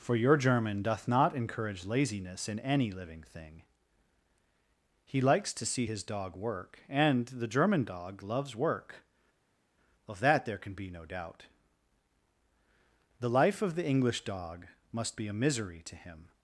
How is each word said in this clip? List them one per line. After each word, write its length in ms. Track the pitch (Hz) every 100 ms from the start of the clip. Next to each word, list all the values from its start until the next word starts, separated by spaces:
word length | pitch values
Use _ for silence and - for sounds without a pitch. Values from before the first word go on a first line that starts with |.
For 140 | -
your 200 | 120 123
German 460 | 151 131 123 110 101
doth 260 | 104 113 -
not 280 | 123 160
encourage 500 | 143 113 - 107 95
laziness 640 | 92 123 143 104 90 92 -
in 100 | 107
any 280 | 131 143 117
living 340 | 92 87 80 78
thing. 300 | 82 80 80 _ _ _ _ _ _ _ _ _ _ _ _ _ _
He 160 | _ 139
likes 320 | 131 170 202
to 120 | -
see 200 | 113 -
his 220 | 113 107
dog 320 | - 104 95 92
work, 420 | 113 95 - - -
and 380 | 139 151 123 120
the 220 | 127 117
German 340 | 123 185 190
dog 400 | 98 90 87 98
loves 320 | 98 123 139
work; 480 | 107 156 107 - - _ _ _ _ _ _ _ _ _ _ -
of 120 | 95
that 260 | 127 151
there 140 | - 101
can 160 | 104
be 160 | 95 95
no 160 | 87 80
doubt. 400 | 92 85 - - _ _ _ _ _ _ _ _ _ _ _ _ _ _ _ _ _
The 100 | 120
life 320 | 123 170 202
of 120 | 202
the 120 | 165 160
English 360 | 135 123 -
dog 440 | - 95 85 87 95 _ _
must 240 | 117 110 -
be 100 | 104
a 60 |
misery 480 | 104 139 127 98 82
to 100 | -
him. 320 | 87 87 80 85 _